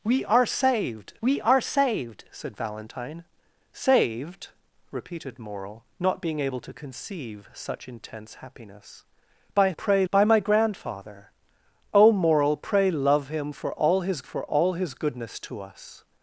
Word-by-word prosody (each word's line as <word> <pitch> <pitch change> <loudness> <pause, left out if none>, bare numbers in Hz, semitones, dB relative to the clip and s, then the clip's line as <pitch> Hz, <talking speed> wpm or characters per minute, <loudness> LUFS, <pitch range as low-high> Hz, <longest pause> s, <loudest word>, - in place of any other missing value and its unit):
"We 245 +5 +1
are 240 +3 +5
saved 205 - -1
we 265 +5 +1
are 255 +2 +5
saved!" 220 - -1
said - - -10
Valentine. 120 +9 -8 0.5
"Saved?" 170 - +1 0.4
repeated 140 -8 -9
Morrel, 105 0 -10 0.2
not 185 +1 0
being 160 -3 -3
able 135 -3 -2
to - - -13
conceive 130 - -10
such - - -8
intense 110 -2 -13
happiness; 110 -6 -17 0.5
"by 195 -2 +4
pray?" 195 +2 +1
"By 200 +1 +6
my 220 0 +5
grandfather. 110 - -2 0.6
Oh, 210 +2 +9
Morrel, 155 -6 +3
pray 195 +2 +1
love 140 -1 +1
him 150 -2 -4
for - - -6
all 180 +5 +2
his 180 -6 -3
for - - -7
all 175 +5 +1
his 170 -6 -4
goodness 125 -5 -5
to - - -9
us!" 100 0 -15
150 Hz, 140 wpm, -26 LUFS, -, 0.6 s, Oh